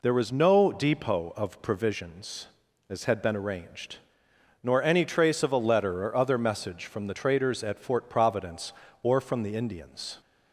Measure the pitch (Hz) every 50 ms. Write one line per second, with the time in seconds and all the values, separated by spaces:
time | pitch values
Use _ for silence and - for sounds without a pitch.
0 | - 123 123 123 117 107 127 135 156 185 196 202 202 175 - - 143 147 151 -
1 | - 117 101 85 82 85 - - 107 95 - - - - 107 92 113 110 98 -
2 | 92 85 82 90 113 - - - - - _ _ _ _ _ _ _ _ 98 90
3 | - - 113 107 - 113 107 101 98 101 98 87 85 - - - - - - -
4 | _ _ _ _ _ _ _ _ _ _ _ _ - 123 127 135 135 156 170 180
5 | 165 - - - 165 160 151 - - 139 135 127 113 113 117 107 98 98 87 90
6 | 98 113 - 127 131 127 135 120 117 113 104 - - 101 87 85 - - - 110
7 | 104 101 95 - - 135 139 135 131 131 117 - 113 104 101 - - - 127 113
8 | - - - 120 113 117 - 98 90 87 85 85 - - - - - - _ _
9 | - 120 127 135 131 - 139 120 107 101 104 110 120 113 98 82 71 64 65 -
10 | - - - - _ _ _ _ _ _